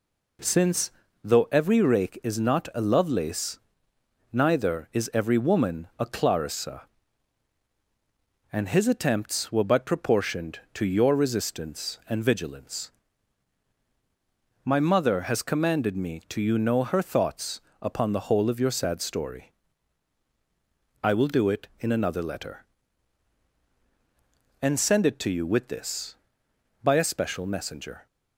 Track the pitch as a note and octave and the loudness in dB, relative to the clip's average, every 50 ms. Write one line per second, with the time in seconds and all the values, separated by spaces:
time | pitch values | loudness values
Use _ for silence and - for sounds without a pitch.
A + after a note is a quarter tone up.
0 | _ _ _ _ _ _ _ _ - - - F3 F3+ F3+ F3 - - - _ _ | _ _ _ _ _ _ _ _ -6 0 2 4 2 4 2 -2 -4 -4 _ _
1 | _ _ _ _ - G#2 A#2 A#2 - - - D3+ D#3 F3 A3+ A#3 G3+ C#3 A#2+ G#2 | _ _ _ _ 0 4 6 6 6 6 2 2 4 4 4 4 6 6 4 4
2 | F#2 - - - - A#2 G#2+ A2+ A2 A#2 C3+ E3 - - - - A2 G#2 A2+ D#3+ | 2 0 -4 -6 -4 -4 -2 0 2 2 2 0 -2 -6 -6 -2 2 4 4 4
3 | F#3 E3 B2+ F#2 D#2 D#2+ F2 - - - - _ _ _ _ _ _ _ _ _ | 4 2 0 -2 -2 -2 -6 -6 -8 -8 -10 _ _ _ _ _ _ _ _ _
4 | _ _ _ _ _ _ - A#2+ C#3 D#3+ E3+ C#3+ G#2+ F2+ E2 E2 D#2+ _ - A#2 | _ _ _ _ _ _ 0 2 2 2 2 2 2 0 -2 -2 -8 _ -2 -2
5 | A2+ - - A2+ G#2 A2+ A#2+ A#2 A#2 D#3 G#3 F#3 A#2+ F#2 E2+ D#2+ E2 - _ - | -2 0 0 0 2 4 2 2 4 2 2 2 2 0 -2 -6 -10 -14 _ -6
6 | A#2 - - - D3+ C3 G2 E2+ D2+ C#2+ - - - - C2 - - _ _ _ | -6 -6 -2 0 2 2 2 2 -2 -4 -6 -8 -10 -10 -12 -14 -18 _ _ _
7 | _ _ _ _ _ _ _ _ _ _ _ _ _ _ _ _ _ _ _ _ | _ _ _ _ _ _ _ _ _ _ _ _ _ _ _ _ _ _ _ _
8 | _ _ _ _ _ _ _ _ _ _ - G#2 G2+ G2 - F3+ G#3+ B3 A#3+ - | _ _ _ _ _ _ _ _ _ _ -4 -4 -2 2 2 2 2 2 -2 0
9 | - D3 A2+ G#2 G#2+ - - - - - A2+ A2 G2+ G2 A#2+ - - - F3 D#3+ | 0 0 0 0 -2 -4 -6 -6 -4 0 0 0 4 4 2 2 2 -2 -4 -4
10 | - - A#2 G#2 G2 - - F2+ E2+ D#2+ D#2+ - _ _ _ - A2 F#2+ F#2 G#2 | 2 2 2 2 2 -2 -6 -6 -6 -8 -10 -14 _ _ _ -4 -2 0 2 4
11 | A#2 C3+ C#3+ C#3 D3 C3 A#2+ G#2 - - _ - D#2+ D#2 D2+ - - - - _ | 4 4 4 2 0 0 0 -4 -4 -4 _ -8 -10 -10 -10 -10 -10 -10 -12 _
12 | _ - A2+ A2 A2 C3 A#2 F#2 F2 C#2+ C#2 C#2 - _ - - - - _ _ | _ -6 -4 0 2 2 0 0 -2 -10 -12 -14 -16 _ -12 -12 -12 -12 _ _
13 | _ _ _ _ _ _ _ _ _ _ _ _ _ _ _ _ _ _ _ _ | _ _ _ _ _ _ _ _ _ _ _ _ _ _ _ _ _ _ _ _
14 | _ _ _ _ _ _ _ _ _ _ _ _ _ B2 C#3 C#3+ D3 E3 G3 F#3+ | _ _ _ _ _ _ _ _ _ _ _ _ _ 0 0 2 2 2 2 2
15 | D#3 B2 G2+ F2+ F2 B2 B2 - - - D#3 D3+ D#3+ E3 E3 D#3 A#2 G#2 F#2+ F#2+ | 4 2 0 0 -2 -4 -4 -4 -2 -2 -2 0 0 0 0 0 0 -2 -2 -2
16 | F#2 F2 E2 D#2+ _ _ - A2+ G#2 G#2+ A2+ A2+ A2 A2+ A#2+ B2+ C3 - - F#3+ | -6 -6 -6 -10 _ _ -6 -4 -2 0 0 0 0 0 0 0 0 0 -2 -2
17 | F3+ - - B2+ F#2+ D#2 - - - - - - _ _ _ _ - G#2+ _ - | -2 0 0 0 0 0 -4 -8 -12 -12 -12 -14 _ _ _ _ -10 -8 _ -2
18 | A#2 G#2+ G2+ G2+ - - A2+ G#2 G#2 A#2 A#2+ A#2+ B2+ C3 B2+ - - F2 E2+ E2 | -2 0 -2 -4 0 0 2 2 2 0 0 0 -2 -2 -2 -2 -4 -4 -4 -6
19 | - - - F2 D2 B1+ B1+ B1+ - _ _ _ _ _ _ _ _ _ _ _ | -8 -8 -6 -6 -8 -8 -10 -14 -18 _ _ _ _ _ _ _ _ _ _ _
20 | _ _ _ _ _ _ _ _ _ _ _ _ _ _ _ _ _ _ _ _ | _ _ _ _ _ _ _ _ _ _ _ _ _ _ _ _ _ _ _ _
21 | - G#2+ G#2+ G#2+ C3+ D3 D3 C3+ G#2+ G2 G2+ - - - _ _ - A#2 A#2 A2+ | 0 0 2 2 0 2 2 2 2 2 0 -2 -6 -20 _ _ -4 -2 0 0
22 | G#2 F2+ D#2+ F2+ E2+ D#2+ C2+ - - - - - _ _ _ _ _ _ _ _ | 0 0 -2 -4 -6 -6 -8 -8 -10 -14 -14 -16 _ _ _ _ _ _ _ _
23 | _ _ _ _ _ _ _ _ _ _ _ _ _ _ _ _ _ _ _ _ | _ _ _ _ _ _ _ _ _ _ _ _ _ _ _ _ _ _ _ _
24 | _ _ _ _ _ _ _ _ _ _ _ _ - C#3 D3 C3+ - - G3+ G#3+ | _ _ _ _ _ _ _ _ _ _ _ _ -2 0 0 0 2 2 2 4
25 | G3 D3+ - _ - G#2+ F#2 E2+ E2+ E2 G#2 B2 - - - - - - - - | 4 2 0 _ -4 -2 -2 -2 0 2 0 0 0 -2 -12 -10 -8 -10 -8 -8
26 | - - - _ _ _ _ _ _ _ _ _ _ _ _ _ - C3+ C#3 D#3 | -10 -12 -16 _ _ _ _ _ _ _ _ _ _ _ _ _ 0 2 2 4
27 | E3 - - - - - - - F2+ G2 G2+ F2 - - - D2 - C#2+ B1 - | 2 0 -2 -4 -4 -4 -4 -8 -6 -6 -6 -6 -6 -10 -12 -12 -14 -14 -14 -16
28 | _ _ _ _ _ _ _ | _ _ _ _ _ _ _